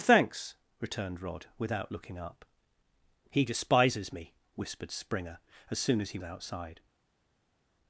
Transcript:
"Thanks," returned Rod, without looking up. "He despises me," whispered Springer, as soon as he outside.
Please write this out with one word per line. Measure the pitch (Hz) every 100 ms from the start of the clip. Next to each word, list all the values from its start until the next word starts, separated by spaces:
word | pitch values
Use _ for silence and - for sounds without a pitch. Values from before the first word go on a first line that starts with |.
"Thanks," | - 226 120 - - - _ _
returned | 117 - 95 90
Rod, | 92 85 - -
without | 113 107 -
looking | 104 - 90
up. | 85 - - _ _ _ _ _ _ _ _
"He | 143
despises | 120 113 - 127 127 110 95
me," | 90 82 _ _
whispered | - 101 - -
Springer, | - - 101 87 85 _ - -
as | 117
soon | - 113
as | 98
he | 95
outside. | 87 85 - 90 82 80 _ _ _ _ _ _ _ _ _ _